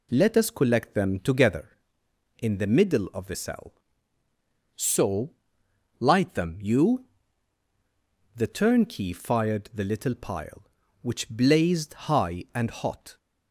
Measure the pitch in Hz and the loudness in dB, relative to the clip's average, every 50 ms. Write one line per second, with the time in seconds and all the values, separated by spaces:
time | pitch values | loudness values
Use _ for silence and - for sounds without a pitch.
0 | _ _ 117 127 185 226 - 226 220 - _ - 139 120 117 113 - _ _ 104 | _ _ 2 2 2 4 4 2 0 0 _ 0 2 2 2 2 0 _ _ -2
1 | 98 95 95 95 _ - 131 127 131 107 85 78 - - _ _ _ _ _ _ | 0 0 -2 -2 _ -2 2 4 4 4 4 -2 -12 -14 _ _ _ _ _ _
2 | _ _ _ _ _ _ _ _ - 113 104 92 104 98 110 160 208 190 - 110 | _ _ _ _ _ _ _ _ -4 -2 -2 0 0 2 4 4 4 4 2 -2
3 | 95 - - 95 92 - 85 - - - - - - - _ _ _ _ _ _ | -2 -4 -8 -12 -10 -10 -10 -10 -8 -10 -12 -12 -14 -20 _ _ _ _ _ _
4 | _ _ _ _ _ _ _ _ _ _ _ _ _ _ _ - - - - - | _ _ _ _ _ _ _ _ _ _ _ _ _ _ _ -6 -4 -2 2 2
5 | 147 101 98 101 123 165 _ _ _ _ _ _ _ _ _ _ _ _ _ _ | 2 2 2 -2 -4 -6 _ _ _ _ _ _ _ _ _ _ _ _ _ _
6 | 113 135 165 196 180 - _ - 87 82 80 95 101 101 117 131 160 220 254 247 | 2 4 4 4 2 0 _ -6 -4 -4 -8 -8 -2 0 2 4 4 4 2 -2
7 | - _ _ _ _ _ _ _ _ _ _ _ _ _ _ _ _ _ _ _ | -6 _ _ _ _ _ _ _ _ _ _ _ _ _ _ _ _ _ _ _
8 | _ _ _ _ _ _ _ 117 113 101 - - 202 226 247 247 214 - - - | _ _ _ _ _ _ _ -4 -4 -4 -2 0 2 4 4 4 2 0 -2 -6
9 | 98 90 90 - - - 120 117 110 110 107 104 - - - 107 98 98 107 - | -6 -6 -6 -8 -4 -2 0 0 0 0 -2 -4 -6 -8 -8 -6 -4 -4 -4 -4
10 | - 139 120 - - - 98 80 76 - - - _ _ _ _ _ _ _ _ | -4 -6 -6 -6 -8 -8 -8 -8 -8 -12 -18 -20 _ _ _ _ _ _ _ _
11 | - 123 113 - - - 113 110 123 135 151 160 160 175 180 160 151 - - - | -8 -6 -6 -6 -8 -10 -2 0 2 4 4 4 2 0 0 -2 -4 -10 -14 -14
12 | - - 156 131 98 85 87 90 - _ _ 120 123 - - - - 123 - _ | -4 0 0 0 0 -2 -6 -10 -12 _ _ -4 -4 -4 -6 -6 -8 -8 -8 _
13 | _ - - _ _ _ _ _ _ _ | _ -20 -20 _ _ _ _ _ _ _